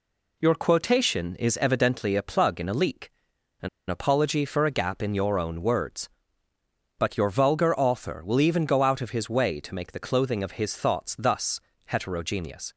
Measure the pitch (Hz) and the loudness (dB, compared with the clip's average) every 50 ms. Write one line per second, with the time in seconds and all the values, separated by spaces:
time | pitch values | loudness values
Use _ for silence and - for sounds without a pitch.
0 | _ _ _ _ _ _ _ _ - 160 160 - - - 170 170 - - 247 262 | _ _ _ _ _ _ _ _ 2 2 2 2 4 4 4 4 4 2 2 2
1 | 240 - - 90 85 87 92 - - 117 117 - - 131 131 117 123 123 127 - | 2 0 0 -2 -4 -4 -4 -2 0 0 0 2 0 0 2 2 2 2 2 0
2 | - 104 98 101 - - - 190 175 117 85 - 87 92 104 131 185 151 - _ | -2 0 0 0 -2 0 0 2 2 2 0 -2 -4 -4 0 0 0 -2 -2 _
3 | - - _ _ _ _ _ _ _ _ _ _ - 90 _ _ _ - 90 - | -18 -20 _ _ _ _ _ _ _ _ _ _ -10 -10 _ _ _ -6 -6 -2
4 | - 143 139 143 151 143 - 151 143 - - 147 151 156 135 - 90 90 98 _ | 2 2 4 4 2 2 0 -2 -2 0 0 0 0 2 0 0 -2 -2 -4 _
5 | 107 101 104 98 98 104 104 92 85 82 82 85 87 110 120 104 78 60 _ - | -4 -2 0 0 0 2 2 0 0 -2 -4 -2 0 0 0 0 -2 -4 _ -12
6 | - - _ _ _ _ _ _ _ _ _ _ _ _ _ _ _ _ _ _ | -14 -14 _ _ _ _ _ _ _ _ _ _ _ _ _ _ _ _ _ _
7 | 113 110 - - 104 101 92 131 135 139 156 151 175 165 - - 139 123 123 - | -2 0 2 2 0 2 4 4 4 4 4 2 2 0 2 2 2 0 0 -2
8 | - - - 82 80 92 117 135 147 160 165 175 160 143 147 135 135 131 131 - | -6 -10 -10 -8 -4 0 2 4 4 4 4 2 0 2 2 2 4 2 2 0
9 | 127 110 - 117 104 - 110 127 127 98 80 73 - - 95 92 90 - - 92 | -4 -4 -4 -4 -4 0 0 0 0 0 -2 -4 -8 -8 -8 -8 -8 -8 -10 -12
10 | - - 131 127 135 127 123 104 98 92 - - 107 101 - - - 131 98 - | -6 0 0 0 2 0 0 -2 -2 -4 -2 -4 -4 -4 -4 -2 0 0 0 0
11 | - - - - 113 127 104 - - - - - _ _ _ _ _ - - 113 | -4 -10 -10 -2 0 0 0 0 -4 -6 -6 -8 _ _ _ _ _ -4 -4 -4
12 | - 98 90 85 85 - 107 95 85 73 - - - - _ | -2 -2 -4 -4 -4 -4 -4 -4 -4 -6 -10 -12 -14 -14 _